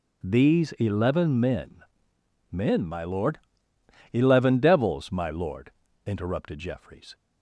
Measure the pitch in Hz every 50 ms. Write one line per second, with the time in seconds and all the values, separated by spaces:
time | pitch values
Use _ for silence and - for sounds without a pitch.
0 | _ _ _ _ - 92 101 120 135 147 160 170 160 - - _ 117 107 101 104
1 | 110 127 143 175 175 160 135 117 117 131 127 90 67 - - - - _ _ _
2 | _ _ _ _ _ _ _ _ _ _ - 90 101 - 247 214 98 80 80 85
3 | 82 85 92 95 104 143 156 - _ _ _ _ _ _ _ _ _ _ _ _
4 | - _ - 117 127 131 131 127 123 131 127 127 120 156 190 156 117 95 76 69
5 | - - - 92 85 80 76 85 90 78 67 65 69 - _ _ _ _ _ _
6 | _ 104 101 85 90 90 90 78 - - 78 73 85 90 73 - _ - - -
7 | - - - _ _ _ _ _